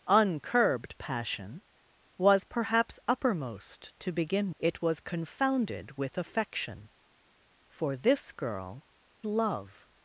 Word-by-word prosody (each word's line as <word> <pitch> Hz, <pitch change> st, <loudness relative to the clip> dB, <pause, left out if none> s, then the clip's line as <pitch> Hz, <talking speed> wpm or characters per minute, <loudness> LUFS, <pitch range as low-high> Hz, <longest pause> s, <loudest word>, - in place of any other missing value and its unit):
Uncurbed 210 Hz, +3 st, +4 dB
passion 120 Hz, -, -4 dB, 0.6 s
was 195 Hz, +1 st, +7 dB
perhaps 230 Hz, -1 st, +1 dB
uppermost 185 Hz, -, -1 dB
to 185 Hz, -, -3 dB
begin 180 Hz, +4 st, 0 dB
it 165 Hz, +1 st, 0 dB
was 165 Hz, -2 st, +1 dB
confounded 200 Hz, -, -1 dB
with 135 Hz, +2 st, -4 dB
affection, 225 Hz, -, -3 dB, 0.8 s
for 140 Hz, -5 st, -3 dB
this 265 Hz, -, +3 dB
girl 110 Hz, -1 st, -7 dB, 0.4 s
love. 210 Hz, -, -2 dB
175 Hz, 95 wpm, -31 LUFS, 135-225 Hz, 0.8 s, was